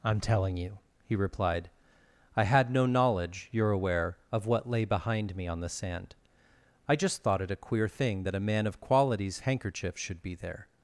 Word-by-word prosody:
"I'm 110 -2 +2
telling 95 -4 +1
you," 90 +3 -8 0.2
he 115 - -2
replied. 90 -3 -1 0.7
"I 110 - +4
had 130 +3 +5
no 130 -1 +4
knowledge, 100 -8 +2
you're 110 -2 +2
aware, 90 -3 0
of 110 -1 -2
what 115 0 +2
lay 115 -2 +1
behind 105 -1 -1
me 90 -2 -6
on 85 0 -4
the 85 0 -5
sand: 90 0 -7 0.7
I 145 - +6
just 190 +4 0
thought 95 -4 +2
it 95 +1 -4
a - - -1
queer 110 +2 -1
thing 105 -4 -2
that 95 0 -3
a 100 - -1
man 105 +1 +1
of 105 - -4
quality's 115 -9 +3
handkerchief 105 -8 -3
should 90 -4 -6
be 90 -2 -8
there. - - -11
100 Hz, 195 wpm, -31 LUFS, 95-115 Hz, 0.7 s, I